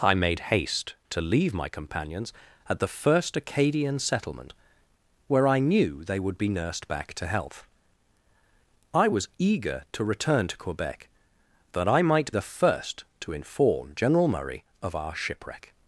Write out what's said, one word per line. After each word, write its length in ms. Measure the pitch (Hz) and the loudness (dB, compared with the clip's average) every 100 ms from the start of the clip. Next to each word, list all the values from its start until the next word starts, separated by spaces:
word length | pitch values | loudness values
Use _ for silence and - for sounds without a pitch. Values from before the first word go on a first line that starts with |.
I 120 | 98 | 4
made 340 | 95 87 85 - | 4 2 0 0
haste 460 | 107 71 - - - _ | 0 0 -6 -8 -14 _
to 100 | - | -4
leave 320 | 82 120 185 | 2 2 2
my 160 | 92 69 | -2 -6
companions 640 | - 76 - 76 85 113 - - _ - | -8 -8 -6 -6 -8 -10 -12 -20 _ -4
at 120 | 95 | -2
the 80 | - | -2
first 500 | - 147 170 - 156 | 0 4 4 2 -6
Acadian 640 | - - 143 151 143 139 | -4 2 2 2 -2 -2
settlement, 560 | - 120 - 64 64 - _ _ _ _ _ _ _ | -2 -2 -4 -12 -16 -20 _ _ _ _ _ _ _
where 200 | 135 135 | 4 6
I 120 | 135 | 4
knew 440 | 139 214 107 71 | 4 4 2 -2
they 160 | 82 98 | -4 -2
would 200 | 95 95 | -2 -2
be 100 | 104 | -2
nursed 380 | 95 85 - - | 0 -4 -6 -6
back 260 | 73 - | -6 -6
to 120 | - 85 | -8 -4
health. 380 | 107 69 - - _ _ _ _ _ _ _ _ _ _ _ _ | -4 -4 -14 -20 _ _ _ _ _ _ _ _ _ _ _ _
I 120 | 160 220 | 2 4
was 220 | 110 - _ | 2 -2 _
eager 480 | 185 202 90 65 - | 0 2 -2 -6 -8
to 120 | - | -4
return 440 | 107 - - 143 90 | -2 0 2 2 0
to 100 | - | -4
Quebec, 520 | - 82 78 - - _ _ _ _ _ _ | -8 -4 -6 -6 -18 _ _ _ _ _ _
that 140 | 90 90 | -2 2
I 140 | 139 | 4
might 320 | 175 156 143 | 4 2 2
the 120 | 104 | -4
first 640 | - - 175 101 - - - _ | -4 2 2 2 -6 -14 -18 _
to 120 | - | -8
inform 640 | 76 69 - 135 71 65 | -8 -8 2 4 4 -4
General 320 | 73 120 170 170 | -2 2 4 2
Murray 380 | 82 67 64 _ _ | 0 -4 -10 _ _
of 120 | 92 | -6
our 200 | 80 78 | -4 -6
shipwreck. 580 | 80 - - - - - _ | -6 -8 -8 -12 -16 -20 _